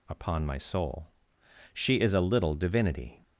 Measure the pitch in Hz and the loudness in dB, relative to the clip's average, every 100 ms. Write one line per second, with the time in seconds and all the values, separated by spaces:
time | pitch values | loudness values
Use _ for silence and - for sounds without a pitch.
0 | - - - 82 76 67 - 95 78 - | -12 -8 -4 -2 -2 -4 -4 -4 -4 -6
1 | 78 _ _ _ _ - - - - 127 | -14 _ _ _ _ -20 -16 -4 0 2
2 | 104 95 90 120 85 76 90 113 101 69 | 4 4 4 2 2 0 0 2 0 -2
3 | 62 - _ | -10 -16 _